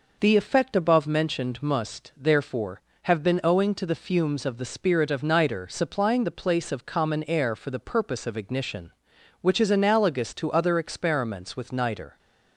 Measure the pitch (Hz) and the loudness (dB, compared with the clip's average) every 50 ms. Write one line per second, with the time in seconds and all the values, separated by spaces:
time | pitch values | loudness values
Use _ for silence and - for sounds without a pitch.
0 | _ _ _ _ - 208 214 202 - - - 262 254 - - 190 160 170 165 160 | _ _ _ _ 4 4 4 4 2 4 2 2 2 4 0 0 4 6 4 4
1 | 143 151 151 151 160 151 - - 127 127 120 117 143 147 147 123 107 - - - | 4 2 0 0 0 0 -2 -4 -4 -4 -4 -4 -2 -2 0 -2 -2 -6 -10 -16
2 | _ - _ 151 131 156 151 147 135 - - 120 107 92 92 - _ _ _ _ | _ -20 _ -2 2 2 2 2 2 -2 -4 -4 -4 -4 -6 -12 _ _ _ _
3 | _ - 175 156 147 180 175 180 - 165 175 190 196 208 202 - 190 165 165 - | _ 2 2 2 4 2 2 2 2 4 4 4 2 0 -2 -4 -4 -4 -4 -6
4 | - - 185 175 165 147 147 135 - 139 117 120 127 - - - - 175 175 165 | -2 0 0 2 2 0 -2 -2 -4 -6 -4 -4 -8 -10 -10 -4 0 2 2 2
5 | 151 143 147 127 135 156 160 170 160 143 110 92 90 - - - 175 - - - | 2 2 0 -2 0 2 2 2 2 2 0 -4 -8 -10 -4 -4 -4 -4 -2 0
6 | 202 214 240 254 233 - - - - 185 170 170 160 - 151 120 _ - - 170 | 0 2 2 2 0 -2 -4 -4 -2 0 0 0 -2 -4 -8 -8 _ -4 -2 0
7 | 160 156 151 156 151 - 165 160 139 117 110 - - 135 127 123 _ - - 233 | 0 0 0 -2 -2 -2 0 0 0 0 -2 -4 -6 -8 -8 -8 _ -2 -2 -2
8 | 208 - 131 - - 123 101 110 101 - 123 135 131 - - 98 85 82 _ _ | -2 -2 -6 -6 -6 -6 -6 -6 -6 -4 -4 -4 -4 -6 -8 -10 -12 -14 _ _
9 | _ _ _ _ _ _ _ _ - 180 180 - 226 190 208 196 196 202 220 226 | _ _ _ _ _ _ _ _ -2 0 2 2 2 2 4 2 4 4 4 4
10 | 214 180 131 127 117 - - - - 151 - 165 165 180 170 170 160 - - - | 2 2 0 -2 -4 -6 -6 -6 -4 0 0 2 2 2 0 0 -2 -6 -10 -4
11 | - 170 156 143 123 113 104 90 90 - - - 117 - 127 127 123 120 107 90 | -2 -2 0 0 -2 -4 -6 -8 -10 -10 -10 -10 -8 -6 -4 -2 -2 -2 -2 -6
12 | 80 71 _ _ _ _ _ _ _ _ _ | -10 -16 _ _ _ _ _ _ _ _ _